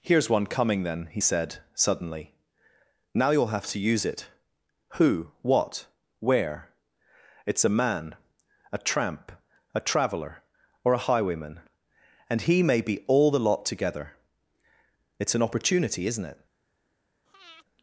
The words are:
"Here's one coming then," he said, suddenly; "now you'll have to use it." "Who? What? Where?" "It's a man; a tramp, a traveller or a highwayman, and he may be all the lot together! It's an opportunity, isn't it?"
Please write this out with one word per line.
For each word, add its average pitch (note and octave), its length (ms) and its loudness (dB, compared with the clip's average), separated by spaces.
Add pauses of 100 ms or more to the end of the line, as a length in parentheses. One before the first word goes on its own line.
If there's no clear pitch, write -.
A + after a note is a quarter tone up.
"Here's D#3+ 280 2
one G#2 160 4
coming A2 340 0
then," E2+ 300 -4
he G#2 100 -4
said, E2+ 380 -2 (180)
suddenly; E2 580 -4 (800)
"now C3 180 2
you'll A2+ 260 2
have - 80 -6
to - 140 -6
use G#2+ 260 0
it." - 240 -6 (640)
"Who? F2+ 380 2 (100)
What? - 460 0 (320)
Where?" F2+ 500 0 (760)
"It's G#2 200 0
a G2+ 100 2
man; G2 400 -2 (560)
a G2+ 60 -6
tramp, - 560 -4 (400)
a A2+ 80 -2
traveller F#2+ 600 -2 (440)
or B2 80 4
a A#2+ 120 -2
highwayman, E2+ 540 -2 (720)
and A#2 100 0
he F3+ 240 4
may B2+ 160 4
be A2 280 -2
all D3 220 6
the C#3 120 2
lot G#2+ 240 2
together! E2 480 -4 (1040)
It's G#2 160 -2
an A#2 60 2
opportunity, A2+ 680 -2
isn't A2+ 180 -4
it?" C#2+ 140 -14 (1400)